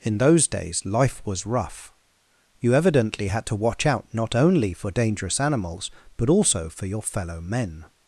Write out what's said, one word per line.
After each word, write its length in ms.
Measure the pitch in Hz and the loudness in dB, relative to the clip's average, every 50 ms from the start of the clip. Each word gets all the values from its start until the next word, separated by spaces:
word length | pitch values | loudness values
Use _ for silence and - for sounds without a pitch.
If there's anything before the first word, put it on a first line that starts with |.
In 160 | - - 107 | -2 -2 0
those 300 | 104 123 147 170 165 - | 4 6 6 6 6 4
days 360 | - - 92 87 82 85 - - | 2 -2 -6 -6 -6 -6 -6 -4
life 420 | 95 101 120 135 123 - - - | -2 2 2 2 2 0 -4 -6
was 200 | 107 95 92 - | -6 -6 -6 -4
rough. 480 | 101 120 123 98 - - - - - _ _ _ _ _ _ _ _ _ _ _ _ _ _ | -4 -2 -2 -4 -4 -10 -18 -20 -20 _ _ _ _ _ _ _ _ _ _ _ _ _ _
You 140 | - 117 120 | 2 4 4
evidently 540 | 143 165 190 147 135 113 110 - - 104 | 4 4 4 4 4 2 2 -4 -4 -4
had 200 | 95 98 117 - | -2 -2 -4 -2
to 80 | - 113 | -4 -4
watch 300 | 98 107 117 104 - - | 0 0 -2 -2 0 0
out 220 | 156 135 104 - _ - | 0 0 0 -4 _ -4
not 220 | 113 113 - - | -4 -4 0 2
only 380 | 117 139 175 190 160 110 95 87 | 4 4 4 4 4 0 0 -4
for 180 | - - 101 | -6 -8 -4
dangerous 480 | 95 120 117 110 107 - 104 87 - - | -2 0 0 0 0 -2 -4 -4 -4 -2
animals 520 | 139 151 151 117 92 85 85 95 - - - - _ - - | 0 0 -2 -2 -4 -6 -8 -10 -12 -14 -14 -16 _ -16 -6
but 140 | - 113 123 | -2 2 4
also 400 | 170 208 202 - - 90 82 80 | 4 4 4 2 0 -2 -4 -8
for 160 | - - 104 | -10 -8 -8
your 180 | 95 101 110 - | -6 -6 -6 -6
fellow 380 | - - 107 90 87 85 82 | -6 -6 -6 -6 -6 -8 -10
men. 440 | 85 87 110 127 120 90 80 78 78 - _ _ _ | -8 -4 -4 -4 -4 -4 -8 -14 -18 -20 _ _ _